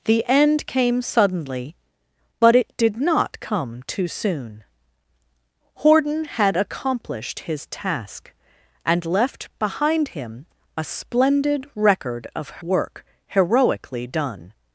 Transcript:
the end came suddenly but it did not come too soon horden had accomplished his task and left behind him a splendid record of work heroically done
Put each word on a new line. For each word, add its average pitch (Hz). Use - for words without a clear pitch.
the 226
end 294
came 247
suddenly 156
but 233
it 247
did 220
not 277
come 127
too 180
soon 127
horden 302
had 196
accomplished -
his 156
task -
and 170
left 196
behind 294
him 120
a 156
splendid 277
record 190
of -
work 165
heroically 170
done 110